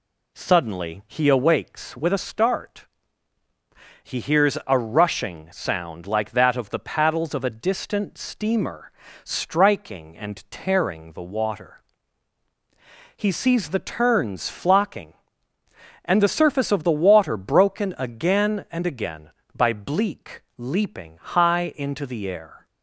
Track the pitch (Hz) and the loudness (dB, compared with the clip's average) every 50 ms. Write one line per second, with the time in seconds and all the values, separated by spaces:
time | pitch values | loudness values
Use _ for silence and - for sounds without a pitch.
0 | _ _ _ _ _ _ _ - - - 180 170 139 113 98 90 87 82 82 98 | _ _ _ _ _ _ _ -18 2 4 4 4 4 0 -4 -4 -4 -6 -8 -12
1 | - _ - - 156 143 139 131 127 160 165 120 90 _ - - - - - - | -16 _ -6 0 4 4 4 4 4 4 2 2 0 _ -16 -18 -16 -16 -10 -4
2 | 139 170 190 185 - - - - 220 247 240 - - - _ - - _ _ _ | -2 -2 -2 -2 -6 -10 -2 0 0 0 0 -4 -6 -14 _ -20 -20 _ _ _
3 | _ _ _ _ _ _ _ _ _ _ _ _ _ _ _ _ - - - _ | _ _ _ _ _ _ _ _ _ _ _ _ _ _ _ _ -20 -20 -20 _
4 | _ - - 123 104 135 151 151 147 143 - 143 - - 135 131 117 110 113 151 | _ -8 -8 -6 -2 0 2 2 2 2 0 -4 0 0 0 0 0 0 2 2
5 | 175 165 - - 127 98 87 80 78 78 - - - - 110 90 87 85 80 82 | 2 2 0 -6 -6 -6 -8 -10 -14 -18 -18 -8 -4 -4 -4 -4 -4 -8 -10 -10
6 | 85 98 107 107 107 - - 123 127 127 120 127 110 - - 107 _ - - 156 | -4 -2 0 0 0 0 2 4 4 4 2 -2 -6 -6 -8 -8 _ -6 -2 0
7 | 151 160 156 165 165 151 - 131 120 127 110 113 - 180 190 - - - 214 202 | 0 2 0 0 -4 -4 -4 -4 -4 -4 -6 -4 -4 -4 -4 -4 -6 -4 -4 -4
8 | 208 147 _ - - - - _ 208 214 226 226 175 98 82 76 - - _ _ | -4 -4 _ -16 -16 -16 -8 _ -2 0 0 0 0 -2 -6 -10 -18 -20 _ _
9 | - - - - _ - - - - - - 160 185 208 208 - _ - 104 85 | -20 -20 -20 -20 _ -10 -8 -8 -8 -4 2 4 6 6 4 0 _ -14 -14 -14
10 | 78 80 82 - 110 104 104 - - _ - - - 185 190 190 151 98 82 80 | -14 -16 -14 -10 -8 -8 -8 -8 -12 _ -18 -8 -2 0 0 0 0 -2 -4 -8
11 | 80 82 80 90 90 90 98 110 110 110 107 98 98 - - _ _ _ _ _ | -14 -14 -12 -12 -10 -6 -4 -4 -2 -2 -4 -8 -12 -20 -20 _ _ _ _ _
12 | _ _ _ _ _ _ _ _ _ _ _ _ _ _ _ _ _ - - - | _ _ _ _ _ _ _ _ _ _ _ _ _ _ _ _ _ -20 -20 -20
13 | - - _ _ - 202 170 - - 262 254 233 175 156 165 185 - - - - | -20 -20 _ _ -2 -2 -2 2 2 2 2 2 0 -2 -4 -4 -4 -6 -4 0
14 | 240 247 240 196 135 104 98 87 - - - - - 175 185 196 202 - - 104 | 2 2 2 2 0 -2 -6 -6 -8 -10 -12 -2 2 4 4 4 4 0 -8 -14
15 | 80 78 _ _ _ _ _ _ _ _ _ _ _ _ _ - - - - _ | -14 -14 _ _ _ _ _ _ _ _ _ _ _ _ _ -20 -20 -20 -20 _
16 | _ - 180 214 190 151 - - 311 302 - 277 240 - 214 170 147 170 156 147 | _ 2 2 4 4 2 4 2 2 4 4 0 0 0 0 0 2 0 2 4
17 | 160 196 214 214 190 156 117 101 95 107 135 170 196 196 - - 208 196 170 - | 6 8 8 8 6 2 -4 -6 -2 4 6 6 6 6 2 -4 -6 -4 -4 -6
18 | 135 123 117 113 151 175 196 202 208 214 214 202 - _ - 165 175 175 139 110 | -6 -6 -6 -2 0 0 2 2 2 0 -2 -4 -6 _ -6 -4 -4 -4 -4 -4
19 | 107 85 80 78 76 - _ _ _ _ _ - 127 120 113 104 101 143 143 180 | -6 -6 -6 -10 -16 -20 _ _ _ _ _ 2 2 2 2 -2 -4 -4 -2 0
20 | 233 196 127 _ _ - - - _ _ _ - 120 123 143 202 214 - _ - | -2 -2 -4 _ _ -20 -20 -20 _ _ _ -10 -6 -2 -2 -2 -2 -2 _ -14
21 | 82 80 80 82 - - - 180 175 170 170 175 175 170 - - 143 139 139 - | -14 -14 -18 _ -16 -2 2 4 4 4 2 0 -2 -6 -6 -6 -6 -6 -4 -6
22 | 147 127 123 110 98 95 90 80 80 82 - - _ _ _ _ | -6 -6 -6 -6 -4 -4 -6 -6 -10 -14 -20 -20 _ _ _ _